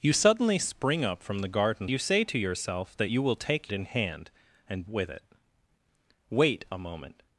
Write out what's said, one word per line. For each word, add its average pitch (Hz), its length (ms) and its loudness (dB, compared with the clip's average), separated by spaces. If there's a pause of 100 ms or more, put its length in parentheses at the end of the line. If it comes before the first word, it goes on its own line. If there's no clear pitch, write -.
You 147 100 4
suddenly 220 440 6
spring 147 480 -2
up 92 160 -2
from 101 180 -4
the 98 80 -2
garden 104 420 2
you 131 80 0
say 202 260 0
to 147 140 -4
yourself 92 580 -4
that 101 140 -2
you 123 160 0
will 127 120 2
take - 360 -4
in 98 140 -4
hand 87 440 -6 (400)
and 92 180 -6
with 101 220 -4
it. - 120 -14 (1040)
Wait 135 440 0
a 92 60 -6
moment. 85 440 -12 (160)